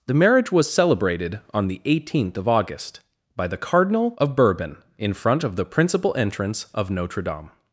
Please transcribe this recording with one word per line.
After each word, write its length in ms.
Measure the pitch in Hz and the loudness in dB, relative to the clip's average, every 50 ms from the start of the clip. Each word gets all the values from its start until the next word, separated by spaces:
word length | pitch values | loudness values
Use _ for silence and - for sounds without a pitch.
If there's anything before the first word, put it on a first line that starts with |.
| _ | _
The 80 | - 127 | 0 2
marriage 360 | 151 175 214 247 262 247 - | 4 4 4 4 4 2 4
was 220 | 185 170 147 - - | 2 2 2 2 2
celebrated 680 | - 175 175 135 87 104 90 87 85 87 85 95 107 _ _ - | 2 4 4 2 2 2 -2 0 -2 -4 -6 -6 -8 _ _ -2
on 140 | 107 101 | -2 0
the 120 | 92 92 - _ | 0 -2 -4 _
eighteenth 500 | 139 151 160 156 - - 156 110 90 - | 0 0 0 0 -2 -2 -2 -2 0 -4
of 120 | 95 92 | -2 0
August, 540 | 117 117 110 98 - 87 - - - - - _ _ _ _ _ _ _ | 2 2 2 2 -2 -8 -12 -14 -16 -18 -20 _ _ _ _ _ _ _
by 120 | - 90 | -6 -4
the 100 | 87 98 | -4 -4
Cardinal 580 | - - - - 175 185 196 214 226 233 240 233 | -8 -4 0 2 2 2 2 0 0 -2 -2 -2
of 180 | - 151 143 135 | -2 -2 0 2
Bourbon, 460 | 139 127 104 90 85 87 76 71 - _ _ _ | 4 4 4 4 0 -6 -10 -10 -16 _ _ _
in 160 | - 104 104 95 | -4 -4 -4 -4
front 300 | - - 117 127 160 165 | 0 0 0 0 0 -2
of 140 | 117 92 | -4 -2
the 80 | 95 92 | -4 -6
principal 500 | - - - 165 180 - 185 190 196 - | -2 2 2 2 2 2 0 0 0 0
entrance 560 | 131 110 101 - - 98 101 110 - - _ - | 0 0 0 -2 -2 -4 -4 -4 -6 -10 _ -6
of 160 | 110 101 92 | -6 -4 -2
Notre 320 | 98 90 90 87 - 101 | -2 -4 -4 -4 -6 -6
Dame. 300 | 87 87 78 76 78 76 _ _ _ _ | -6 -6 -8 -8 -12 -18 _ _ _ _